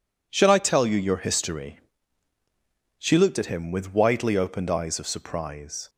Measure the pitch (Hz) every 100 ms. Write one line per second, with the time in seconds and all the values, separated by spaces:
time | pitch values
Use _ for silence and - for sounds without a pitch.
0 | _ _ _ - 196 196 - 156 117 104
1 | 95 92 98 - - 78 69 - _ _
2 | _ _ _ _ _ _ _ _ _ _
3 | - 165 190 - - 87 85 92 95 101
4 | 110 120 117 101 92 - 90 82 82 -
5 | 78 85 - 85 78 73 73 - -